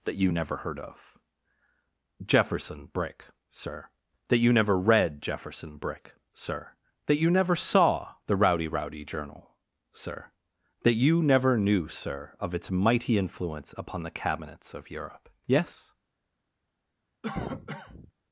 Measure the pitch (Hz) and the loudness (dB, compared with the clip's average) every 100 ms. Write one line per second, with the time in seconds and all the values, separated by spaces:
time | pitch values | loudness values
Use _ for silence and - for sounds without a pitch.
0 | - 95 95 85 80 73 87 71 - - | -4 0 2 2 -2 -4 -6 -8 -12 -16
1 | - _ _ _ _ _ _ _ _ _ | -20 _ _ _ _ _ _ _ _ _
2 | _ _ 95 127 110 85 - 73 73 92 | _ _ 2 2 4 -2 -6 -12 -8 -4
3 | 80 - - _ _ - - 76 - _ | -4 -8 -20 _ _ -12 -10 -10 -16 _
4 | _ _ _ 120 117 120 104 92 95 110 | _ _ _ 4 6 4 4 4 6 4
5 | 87 73 - 76 78 - 80 76 80 78 | 4 -2 -6 -6 -8 -12 -12 -8 -8 -8
6 | - _ _ - - 73 - _ _ _ | -16 _ _ -12 -8 -8 -8 _ _ _
7 | - 151 165 180 180 175 - 196 160 80 | -2 2 4 2 2 0 2 4 4 2
8 | - - - 98 98 87 80 78 76 76 | -6 -14 -2 4 4 4 0 -2 -4 -10
9 | 73 78 73 76 - _ _ _ _ - | -8 -8 -8 -14 -20 _ _ _ _ -12
10 | - - - _ _ _ _ _ 117 117 | -10 -10 -14 _ _ _ _ _ 2 4
11 | 135 170 151 131 131 120 101 101 71 - | 4 4 4 4 4 4 4 2 0 -8
12 | - 69 73 _ 92 87 - 92 104 120 | -6 -8 -10 _ -4 -4 -2 2 2 2
13 | - 107 92 - 87 76 - - 82 87 | 2 0 0 -4 -6 -6 -10 -12 -10 -8
14 | 82 - - 78 78 78 - 76 - 76 | -8 -6 -4 -4 -8 -14 -12 -12 -10 -10
15 | 76 - - _ - 135 175 - - _ | -10 -14 -20 _ 0 0 0 -12 -20 _
16 | _ _ _ _ _ _ _ _ _ _ | _ _ _ _ _ _ _ _ _ _
17 | _ _ 226 - - - - 932 - - | _ _ -8 -8 -8 -10 -10 -14 -14 -20
18 | - _ _ | -20 _ _